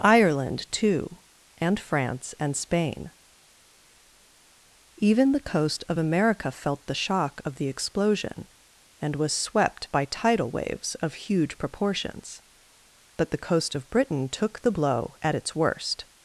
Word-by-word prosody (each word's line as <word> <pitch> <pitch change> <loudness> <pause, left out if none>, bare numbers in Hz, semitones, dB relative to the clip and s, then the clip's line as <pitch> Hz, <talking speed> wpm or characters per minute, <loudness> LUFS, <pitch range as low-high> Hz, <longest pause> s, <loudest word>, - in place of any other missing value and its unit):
Ireland, 200 - +6
too, 180 - +1 0.4
and 175 +5 +2
France 130 -4 -2
and 145 -2 -1
Spain. 160 -2 -1 1.9
Even 230 +6 +6
the 285 0 0
coast 155 -4 0
of 170 -1 -1
America 165 -2 +2
felt 140 +1 -4
the 135 - -3
shock 145 -2 0
of 155 -4 -6
the 140 - -3
explosion 200 +8 -1 0.5
and 150 0 -2
was 150 -1 +1
swept 210 -4 +1
by 140 -1 +2
tidal 230 - +1
waves - - -4
of - - -4
huge 180 -9 -1
proportions. 200 -2 -4 0.7
But - - -1
the - - -1
coast 165 -5 +1
of 145 -1 -7
Britain 150 - +1
took 215 - -3
the 245 - +3
blow 140 - 0
at - - +1
its - - -4
worst. - - 0
165 Hz, 135 wpm, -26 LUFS, 145-210 Hz, 1.9 s, Ireland